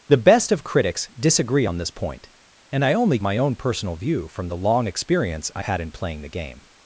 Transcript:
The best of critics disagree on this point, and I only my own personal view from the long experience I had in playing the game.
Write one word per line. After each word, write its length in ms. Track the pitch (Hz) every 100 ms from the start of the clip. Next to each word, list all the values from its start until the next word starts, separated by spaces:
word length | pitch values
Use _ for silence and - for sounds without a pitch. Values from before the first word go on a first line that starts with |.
| -
The 100 | 139
best 340 | 113 233 -
of 120 | 190
critics 460 | - 147 98 - - -
disagree 460 | 151 - 117 139
on 140 | 107 87
this 120 | 85
point, 400 | - 80 62 - - _ _ _
and 120 | 135
I 100 | 135
only 240 | 196 240 123
my 160 | 98 104
own 180 | 143
personal 400 | 120 131 110 98
view 320 | 82 113 143 80
from 220 | - 90
the 80 | 87
long 300 | 98 117 110
experience 640 | - - 175 104 78 - -
I 80 |
had 160 | 101 92
in 120 | 82
playing 300 | - 90 76
the 60 | 73
game. 400 | 90 73 62 - _